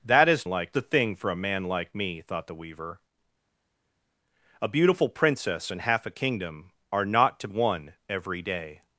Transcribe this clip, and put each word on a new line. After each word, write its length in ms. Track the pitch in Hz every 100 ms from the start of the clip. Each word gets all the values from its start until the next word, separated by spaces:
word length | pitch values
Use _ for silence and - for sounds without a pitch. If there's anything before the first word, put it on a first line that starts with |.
"That 240 | 120 143 160
is 160 | 156
like 280 | 90 92 87
the 100 | 139
thing 340 | - 147 113 95
for 140 | 101
a 40 | 90
man 280 | 95 98
like 280 | 90 90 85
me," 300 | 104 98 82
thought 240 | - 85 78
the 80 |
weaver. 460 | 82 82 78 82 85 _ _ _ _ _ _ _ _ _ _ _ _ _ _ _ _
"A 80 | 113
beautiful 400 | 143 180 180 131
princess 640 | - 156 131 - 82 -
and 120 | 90
half 240 | 117 113 107
a 60 |
kingdom 600 | - 135 113 87 78 92 _ _
are 100 | 101
not 380 | 101 113 127 -
to 60 | 110
won 480 | 101 117 87 73 _ -
every 340 | 98 95 90
day." 400 | 90 90 78 78 _